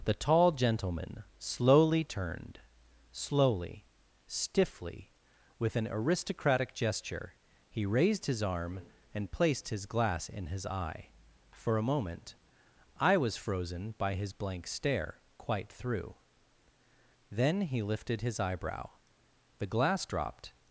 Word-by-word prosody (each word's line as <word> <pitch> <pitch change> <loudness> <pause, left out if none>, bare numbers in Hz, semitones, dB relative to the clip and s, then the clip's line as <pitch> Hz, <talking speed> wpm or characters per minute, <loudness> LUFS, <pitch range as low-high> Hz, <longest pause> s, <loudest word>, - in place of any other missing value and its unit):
The 110 - +3
tall 165 +9 +6
gentleman 110 - -1 0.2
slowly 155 +5 +6
turned. 95 - -7 0.5
Slowly, 105 - +1 0.4
stiffly, - - -1 0.5
with 115 0 -1
an 115 -1 0
aristocratic 135 - +1
gesture, 110 -4 -3 0.4
he 110 - -3
raised 175 - +3
his 125 -6 0
arm 90 -1 -3 0.3
and 105 -2 -5
placed 160 -7 +1
his 100 -2 -5
glass 105 -7 0
in 100 -5 -8
his 95 +2 -6
eye, 95 -6 -5 0.4
for 110 -2 0
a 110 +4 -1
moment. 105 - -3 0.6
I - - +7
was - - +1
frozen 90 +3 -5
by 100 -1 -1
his 100 +1 -4
blank 95 -5 -7
stare, - - -2 0.2
quite 105 - -3
through. 110 -2 -5 1.2
Then 145 - +2
he 130 -10 -1
lifted 110 +2 -3
his 120 -2 -2
eyebrow; 95 -3 -4 0.7
the - - -4
glass - - +2
dropped - - -5
110 Hz, 120 wpm, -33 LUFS, 95-130 Hz, 1.2 s, I